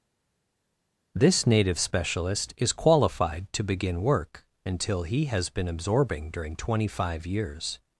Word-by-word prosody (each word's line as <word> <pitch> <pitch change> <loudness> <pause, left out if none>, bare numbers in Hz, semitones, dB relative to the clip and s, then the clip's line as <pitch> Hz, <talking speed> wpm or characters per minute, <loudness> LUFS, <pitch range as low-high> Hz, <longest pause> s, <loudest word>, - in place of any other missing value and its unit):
This 185 -5 +5
native 105 -8 +4
specialist 100 +5 -1
is 125 - +2
qualified 95 - +3
to 110 - -1
begin 95 -3 -3
work - - -1 0.2
until 95 0 -2
he 135 - -1
has 90 - -2
been 90 0 -4
absorbing 85 - -1
during 80 -2 -8
twenty 110 +5 -2
five 85 -4 -5
years. 85 -6 -5
95 Hz, 130 wpm, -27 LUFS, 85-110 Hz, 0.2 s, This